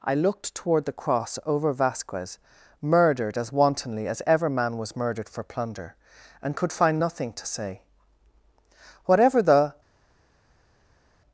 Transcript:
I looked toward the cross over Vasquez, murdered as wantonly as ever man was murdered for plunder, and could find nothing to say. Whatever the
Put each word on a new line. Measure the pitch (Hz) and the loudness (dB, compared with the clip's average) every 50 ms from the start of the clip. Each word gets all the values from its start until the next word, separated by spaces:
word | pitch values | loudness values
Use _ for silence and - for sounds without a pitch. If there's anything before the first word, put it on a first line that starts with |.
| - | -2
I | - 139 | 0 0
looked | 143 165 196 202 _ - - _ | 2 2 0 -2 _ -10 -12 _
toward | - - 175 165 156 147 | -6 -2 0 0 2 0
the | 147 - | -2 -10
cross | - - 156 127 117 117 - - - - | -6 -2 0 0 0 0 -4 -10 -8 -2
over | 156 147 147 151 156 131 | -2 -2 0 0 -2 0
Vasquez, | 131 135 127 - - - - - 92 90 92 - _ _ _ _ _ - _ _ _ | 2 0 0 0 -4 -10 -8 -8 -8 -8 -10 -14 _ _ _ _ _ -20 _ _ _
murdered | - 147 165 175 175 160 143 127 113 107 104 | -2 2 4 6 6 4 4 0 -2 -4 -4
as | 120 117 113 | -4 -6 -4
wantonly | 139 139 143 143 143 - - 123 110 107 110 | 2 2 4 4 2 -2 -6 -8 -6 -4 -4
as | 92 117 - - | -4 -6 -4 2
ever | - 160 156 170 156 | 2 2 2 2 -2
man | 135 127 120 120 117 | -2 -2 -2 -2 -4
was | 113 110 107 - | -6 -8 -8 -6
murdered | 123 120 120 113 110 107 - | -4 -4 -4 -4 -4 -8 -10
for | - 120 110 | -10 -12 -12
plunder, | _ - 123 117 117 107 101 87 80 - _ _ _ - - - - - _ | _ -6 -6 -6 -6 -8 -12 -12 -14 -16 _ _ _ -20 -20 -20 -20 -20 _
and | - 143 143 | -6 -6 -4
could | - 185 165 - | -2 -4 -4 0
find | - 175 160 156 156 | 2 2 2 4 2
nothing | 165 170 - - 147 117 | 0 -2 -2 -6 -8 -8
to | - - - | -8 -12 -12
say. | - - - 107 98 95 - _ _ _ _ _ _ _ _ _ _ _ _ _ _ _ _ _ _ _ _ - - - _ | -10 -8 -8 -8 -8 -10 -12 _ _ _ _ _ _ _ _ _ _ _ _ _ _ _ _ _ _ _ _ -20 -20 -20 _
Whatever | _ - 185 190 233 262 262 247 | _ 2 6 6 6 6 4 4
the | 196 165 143 143 147 147 - _ _ _ _ _ _ _ _ _ _ _ _ _ _ _ _ _ _ _ _ _ _ _ _ _ _ _ _ _ _ _ | 6 6 6 6 6 2 -4 _ _ _ _ _ _ _ _ _ _ _ _ _ _ _ _ _ _ _ _ _ _ _ _ _ _ _ _ _ _ _